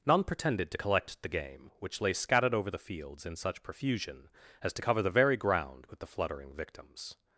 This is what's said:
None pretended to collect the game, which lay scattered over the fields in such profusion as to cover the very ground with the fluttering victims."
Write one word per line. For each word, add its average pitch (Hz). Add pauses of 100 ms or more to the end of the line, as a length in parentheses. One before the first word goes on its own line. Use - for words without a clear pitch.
None 175
pretended 110
to -
collect -
the 98
game, 67
which -
lay 98
scattered 123
over 101
the 90
fields 73
in 82
such -
profusion 95 (340)
as 92
to -
cover 110
the 95
very 127
ground 78
with -
the -
fluttering 69
victims." - (220)